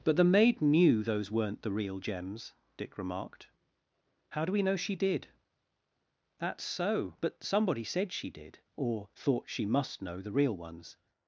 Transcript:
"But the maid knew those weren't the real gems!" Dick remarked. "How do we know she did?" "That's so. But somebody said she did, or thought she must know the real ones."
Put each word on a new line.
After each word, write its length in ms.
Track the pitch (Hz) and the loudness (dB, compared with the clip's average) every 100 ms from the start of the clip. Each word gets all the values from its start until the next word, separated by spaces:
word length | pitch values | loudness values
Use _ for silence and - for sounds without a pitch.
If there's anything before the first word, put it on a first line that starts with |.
"But 120 | - | 2
the 80 | 156 | 4
maid 380 | 175 196 233 - | 6 6 4 4
knew 420 | 147 156 175 110 | 4 6 6 6
those 260 | 104 104 98 | 2 -2 0
weren't 320 | 110 104 107 | 0 0 -2
the 100 | 110 | -4
real 280 | 101 101 95 | -2 -2 -4
gems!" 540 | 101 92 92 110 - _ _ | -4 -4 -6 -8 -12 _ _
Dick 220 | - 123 - | -10 -10 -6
remarked. 520 | 92 90 - - - _ _ _ _ _ _ _ _ | -4 -4 -6 -14 -20 _ _ _ _ _ _ _ _
"How 160 | 156 | -4
do 60 | 160 | 0
we 120 | 202 | 0
know 120 | 190 | 2
she 200 | 190 - | 0 -2
did?" 320 | 185 196 165 - _ _ _ _ _ _ _ _ _ _ _ | -2 0 0 -6 _ _ _ _ _ _ _ _ _ _ _
"That's 240 | 170 - | -6 -6
so. 520 | - - 180 208 95 - | -10 -4 -2 0 -2 -4
But 220 | 165 _ | -4 _
somebody 400 | - 208 208 117 | -2 0 2 0
said 280 | 110 175 196 | -2 -4 -4
she 180 | - 95 | -6 -8
did, 280 | 78 76 - _ | -10 -16 -18 _
or 340 | - 123 113 98 | -4 -2 -2 -6
thought 340 | - 143 120 - | -2 0 0 -2
she 160 | - | -6
must 360 | 104 131 131 - | 0 0 -2 -8
know 200 | 92 90 | -8 -8
the 100 | 98 | -2
real 240 | 113 143 | 0 0
ones." 420 | 90 82 82 82 - _ _ | -2 -10 -14 -16 -20 _ _